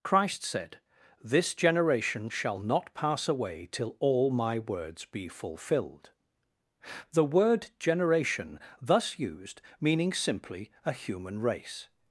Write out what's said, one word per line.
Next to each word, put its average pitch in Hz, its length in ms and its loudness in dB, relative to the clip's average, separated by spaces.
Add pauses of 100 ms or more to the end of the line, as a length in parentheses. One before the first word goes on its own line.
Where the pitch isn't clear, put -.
Christ 196 400 2
said, - 360 -8 (420)
"This 143 320 2
generation 151 760 2
shall 104 300 -4
not 117 340 0
pass 151 360 -2
away 92 420 -2
till 110 280 -6
all 135 320 4
My 117 280 0
words 87 460 -6
be 95 220 -8
fulfilled," 82 840 -4 (1000)
the 160 120 6
word 202 540 2
"generation" 165 800 0 (200)
thus 165 360 2
used 95 440 -8 (200)
meaning 160 320 2
simply 101 580 -4 (140)
a 147 80 0
human 95 460 -8
race. - 500 -2 (220)